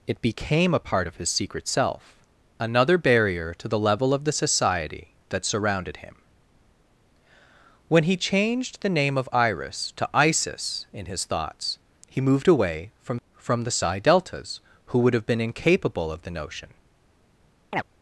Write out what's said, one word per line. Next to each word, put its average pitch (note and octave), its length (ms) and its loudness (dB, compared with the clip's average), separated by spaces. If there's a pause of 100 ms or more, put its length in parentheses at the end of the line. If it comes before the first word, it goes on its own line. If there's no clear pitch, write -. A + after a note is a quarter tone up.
It A#2 140 -6
became D#3+ 520 0
a C3+ 60 2
part F2+ 280 -2
of E2 120 -10
his F2 120 -6
secret - 380 -6
self. - 480 -2 (440)
Another B2 380 4
barrier G2+ 580 2
to - 120 -14
the A2 120 0
level G#2+ 340 2
of C#3+ 120 -2
the D3+ 60 0
society F#2 840 -2 (140)
that F#2+ 160 -4
surrounded G2 520 -2
him. - 180 -18 (1700)
When D#3+ 180 4
he F#3 120 0
changed A3+ 640 -2
the G#3 80 -2
name C#3+ 280 2
of B2+ 160 -2
Iris G#2 640 -2
to - 160 -2
Isis - 800 0
in G2 140 -10
his F#2 180 -6
thoughts, - 540 -6 (280)
he - 140 -4
moved C3+ 260 4
away G2 440 2 (100)
from - 180 -6 (160)
from A#2+ 280 -2
the A#2 80 -4
Psi F#2 280 -2
Deltas, D3 600 0 (260)
who B2+ 120 2
would A#2+ 160 4
have A2+ 100 -2
been A#2 160 0
incapable A2+ 720 0
of E2 100 -10
the F2+ 100 -12
notion. - 420 -10 (1300)